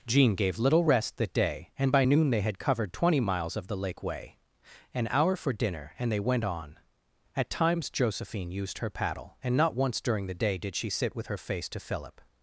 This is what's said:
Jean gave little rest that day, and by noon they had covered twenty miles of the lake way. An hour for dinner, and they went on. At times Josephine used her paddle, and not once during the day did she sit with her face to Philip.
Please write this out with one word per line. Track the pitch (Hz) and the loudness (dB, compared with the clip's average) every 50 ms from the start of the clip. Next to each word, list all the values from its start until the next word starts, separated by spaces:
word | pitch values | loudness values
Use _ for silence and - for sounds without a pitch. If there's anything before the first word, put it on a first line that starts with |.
| _ | _
Jean | 113 117 139 139 117 98 | 2 4 6 6 6 4
gave | - 101 95 85 101 | 4 0 0 0 2
little | 117 135 147 170 170 | 2 4 4 4 4
rest | 156 131 110 - - - | 4 4 4 2 -4 -4
that | - 117 95 _ | -4 -4 0 _
day, | 120 101 82 73 71 - - _ | 0 0 2 0 -6 -10 -14 _
and | - 135 135 | -2 0 4
by | 135 135 135 | 4 4 4
noon | 127 143 160 156 143 | 6 4 4 4 4
they | 120 107 | 2 2
had | 98 110 98 - | 0 -2 -4 -2
covered | - - 123 107 110 90 - | -2 -2 0 0 -2 -4 -2
twenty | - 175 175 170 139 | 0 2 2 2 2
miles | 117 95 92 90 87 82 - | 2 0 0 0 -2 -2 -4
of | 107 90 | -6 -6
the | 95 107 | -4 -4
lake | 95 98 95 87 - | -4 -2 -4 -4 -4
way. | - 92 78 64 60 58 - _ _ _ _ _ _ - - - - _ - | -6 -6 -4 -6 -10 -14 -18 _ _ _ _ _ _ -20 -20 -20 -20 _ -4
An | 127 117 - | -4 -2 0
hour | - 139 160 185 190 | 2 2 2 2 0
for | - - 139 120 | 0 -2 -2 0
dinner, | - 120 98 85 78 73 73 - - | 2 0 0 0 -4 -8 -12 -6 -2
and | 123 117 | 0 0
they | 110 104 | 0 2
went | 101 120 127 120 110 | 2 2 2 2 0
on. | 101 87 82 80 73 76 - _ _ _ _ _ _ _ _ _ _ _ | 0 -2 -4 -8 -10 -16 -20 _ _ _ _ _ _ _ _ _ _ _
At | 139 123 _ | -4 -4 _
times | - - 170 165 175 170 - - | 0 0 2 2 2 0 -2 -6
Josephine | - - 135 113 101 - 110 - - 101 90 85 | 0 0 0 2 0 -2 -8 -6 -6 -6 -6 -4
used | 87 98 98 95 - - | -4 -4 -4 -4 -6 -6
her | 117 107 | -6 -6
paddle, | _ - 110 85 80 - 64 - - _ - | _ -2 -2 -2 -2 -6 -10 -14 -18 _ -2
and | 127 123 | 0 2
not | 135 160 160 98 | 2 2 0 0
once | 120 135 131 117 - | 0 -2 -2 -2 -2
during | - 131 110 104 98 | -2 0 0 0 -2
the | 92 90 | -4 -2
day | 87 113 104 98 | 0 0 0 0
did | 90 104 101 - | 0 -4 -6 -4
she | - - 107 | -4 -4 -4
sit | - - 127 110 - | -2 -2 -2 -2 -2
with | 117 107 | -6 -6
her | - 107 | -6 -6
face | 95 - - 104 87 - - | -8 -4 -4 -4 -4 -4 -6
to | - 101 | -8 -10
Philip. | - - 98 80 73 67 _ - - _ _ _ | -6 -6 -6 -6 -6 -10 _ -20 -20 _ _ _